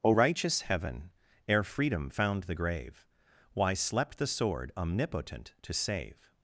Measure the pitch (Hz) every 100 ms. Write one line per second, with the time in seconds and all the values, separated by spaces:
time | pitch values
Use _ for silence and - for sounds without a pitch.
0 | 113 110 131 175 175 - - 90 85 60
1 | 85 _ _ _ - 107 101 - 147 92
2 | 69 - 104 101 92 82 85 85 62 -
3 | _ _ _ _ _ - 95 95 - 113
4 | 127 - 143 - 113 71 65 - 85 92
5 | 147 82 - 58 58 _ - 90 - 98
6 | 57 - _ _